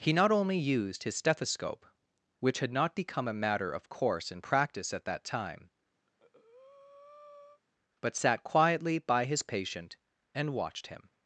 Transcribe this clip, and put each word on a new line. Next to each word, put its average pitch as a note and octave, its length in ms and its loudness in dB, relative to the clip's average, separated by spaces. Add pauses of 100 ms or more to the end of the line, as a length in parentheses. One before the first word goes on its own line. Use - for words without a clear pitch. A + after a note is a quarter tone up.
He D#3 120 2
not F#3+ 180 6
only F#3+ 260 4
used C3 460 0
his A2 120 -2
stethoscope - 720 0 (540)
(which B2+ 180 2
had B2 160 -2
not D3 220 0
become C#3 320 -2
a A2 100 -2
matter G#2 340 0
of - 160 -6
course F#2+ 440 -2
in F2+ 100 -10
practice C3+ 540 0
at F2+ 100 -8
that F2+ 180 -4
time), G2+ 460 -8 (2250)
but A#2 160 -6
sat - 280 0
quietly D#3+ 560 2
by B2 240 2
his C#3+ 180 -2
patient F#2 540 -8 (360)
and D3 220 -4
watched F2+ 320 -6
him. - 240 -16 (160)